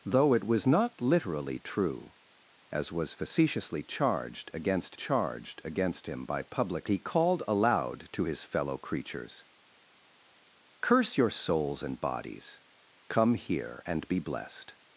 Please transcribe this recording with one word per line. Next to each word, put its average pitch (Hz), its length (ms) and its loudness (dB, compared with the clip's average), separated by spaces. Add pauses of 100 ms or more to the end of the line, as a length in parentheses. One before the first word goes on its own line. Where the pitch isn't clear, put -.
Though 131 280 6
it 110 100 4
was 107 220 2
not 190 360 4
literally 78 580 0
true, 67 540 -2 (580)
as 76 200 -2
was 82 220 -2
facetiously 87 720 0
charged 73 720 -2
against 90 420 0
charged 69 720 -2
against 85 420 -2
him 65 180 -6
by 71 180 -2
public 90 460 -4
he 101 100 2
called 170 500 0
aloud 101 640 2
to 92 120 -2
his 80 200 -2
fellow 71 340 -2
creatures: - 680 -8 (1400)
"Curse 240 360 4
your 120 120 6
souls 76 540 -2
and 67 160 -6
bodies, 58 600 -6 (460)
come 117 260 4
here 62 520 -4
and 82 220 -2
be 92 120 0
blessed!" - 560 -8 (200)